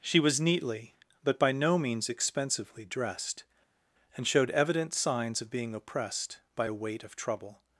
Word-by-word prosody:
She 170 - +6
was 150 -2 +5
neatly 125 -10 0 0.3
but 135 - +2
by 140 -2 +6
no 150 +6 +4
means 115 -9 -1
expensively 120 -3 -1
dressed, 90 - -4 0.7
and 125 -2 -4
showed 135 -4 +5
evident 165 +3 +2
signs 115 -1 +1
of 110 - -16
being 120 -3 -4
oppressed 105 - -4 0.2
by - - 0
a 110 -1 -2
weight 110 +1 -6
of - - -16
trouble. - - -6
125 Hz, 160 wpm, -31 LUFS, 115-150 Hz, 0.7 s, She